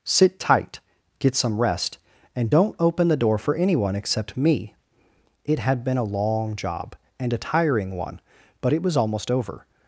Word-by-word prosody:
Sit 190 0 +5
tight. - - +2 0.4
Get 135 -1 +2
some 115 -5 +1
rest. 120 -2 0 0.4
And 120 -3 -2
don't 180 - +4
open 170 +1 +3
the 155 - +3
door 110 -4 +2
for 145 +7 -1
anyone 160 - +1
except 105 +2 -3
me." 135 -7 +1 0.7
It 155 +1 0
had 130 -2 0
been 130 0 -1
a 125 - +1
long 110 +1 -2
job 105 - -7 0.2
and 125 -2 -3
a - - +1
tiring 115 - 0
one 90 - -8 0.4
but 125 - +1
it 160 - +1
was 180 -6 0
almost 110 -3 -1
over. 125 -5 -3
125 Hz, 175 wpm, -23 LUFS, 110-155 Hz, 0.7 s, Sit